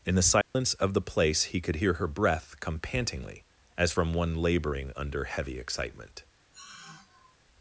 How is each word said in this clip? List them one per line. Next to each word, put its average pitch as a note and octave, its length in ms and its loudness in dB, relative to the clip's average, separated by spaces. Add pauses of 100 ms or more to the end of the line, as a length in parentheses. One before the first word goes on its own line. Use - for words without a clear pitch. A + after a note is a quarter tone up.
In F2 120 2
the F#2 80 6
silence B2 520 4
of G2 200 0
the G2+ 60 4
place D#2 420 2
he - 180 -2
could E2 140 -2
hear F2+ 180 2
her E2+ 140 -2
breath D#2+ 520 0
come D#2+ 200 -4
pantingly, - 640 -6 (340)
as F2 160 2
from E2 240 2
one E2+ 220 2
laboring D2+ 580 0
under C#2 300 -4
heavy C#2 340 -6
excitement. - 640 -10 (1400)